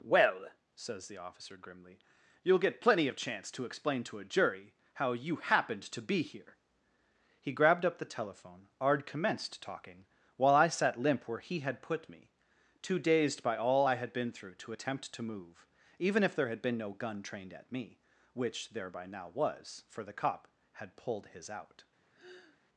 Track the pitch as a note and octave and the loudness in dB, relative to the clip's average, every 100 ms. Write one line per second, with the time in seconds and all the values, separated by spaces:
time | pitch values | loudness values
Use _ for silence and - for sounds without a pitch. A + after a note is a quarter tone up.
0 | A2+ F3 B2+ F#2 - _ _ - - G2+ | 4 6 6 4 -12 _ _ -14 -10 -10
1 | - G2 F2 - - F#2+ F#2 F2+ F2+ F#2 | -10 -12 -12 -14 -18 -16 -18 -18 -20 -20
2 | _ _ _ _ F3 F#3 F3 - A#3 F#3 | _ _ _ _ 4 6 4 4 4 6
3 | C#3 A2+ - G#2 - - A#2 - D3 C3 | 4 -2 -6 -6 -8 -8 -8 -4 -2 -2
4 | A#2 G#2+ G2 F#3 D3+ F#2+ G#2+ _ _ - | -4 -12 -2 2 2 0 -14 _ _ -2
5 | C3 A#2+ D3 D3+ - G#3+ C3+ G#2 - - | -2 -2 -4 -4 2 2 2 -8 -8 -10
6 | A2 G3+ - G#2+ - _ _ _ _ _ | -2 -2 -2 -8 -20 _ _ _ _ _
7 | _ _ _ _ - B2+ D3+ F3 F3+ - | _ _ _ _ -8 4 6 6 2 -2
8 | D#3 - G#2+ F#2+ F#2 F2+ G2 _ C3+ C#3+ | -8 -6 -8 -8 -18 -20 -20 _ 2 2
9 | - C#3+ G3+ A#2+ - - - F2 - F2+ | 0 -2 -2 -2 -8 -12 -12 -12 -14 -20
10 | G2+ _ _ - C3+ C#3+ E3 - C#3+ A#2 | -20 _ _ 2 6 8 6 4 0 2
11 | C#3 C#3+ - A2+ - F3 C#3 A#2+ - D#3+ | 0 0 -2 -8 -6 -6 -4 -8 -6 -6
12 | - E2 _ _ _ _ _ _ - F3+ | -6 -20 _ _ _ _ _ _ -4 0
13 | D#3+ D#3+ D3 - B2 A2 A#2+ C3+ C#3 A#2+ | 4 4 4 0 -2 0 2 4 4 2
14 | A#2+ B2+ A#2+ - G2 F2+ - A2 - C3+ | -2 -4 -4 -6 -16 -14 -12 -8 -6 -6
15 | - - A2+ G#2 E2+ E2+ _ _ _ _ | -8 -10 -8 -8 -12 -20 _ _ _ _
16 | F3+ G#3 G3 - B2+ A2+ B2+ A#2 G#2 G2 | 0 4 2 2 -2 0 -2 -2 -4 -6
17 | A#2 G#2 G2 G#2 F#2 E2+ - B2+ G2 - | -6 -6 -10 -12 -12 -16 -10 -10 -10 -16
18 | _ _ _ A#2+ A#2+ - - G#2+ F#2 F2+ | _ _ _ -4 -4 -4 -8 -8 -8 -10
19 | F#2 G2 F2 G2+ C#3+ C#2 - - _ - | -10 -12 -8 -2 -2 -2 -14 -18 _ -14
20 | G#2 - D3 G#2 - _ _ - G2+ - | -12 -2 -2 -2 -14 _ _ -16 -16 -10
21 | - G#2+ - F2+ E2 G#2 D#2+ - _ _ | -6 -6 -6 -18 -12 -12 -14 -20 _ _
22 | _ _ F4+ F4+ E4 D4+ _ | _ _ -20 -20 -20 _ _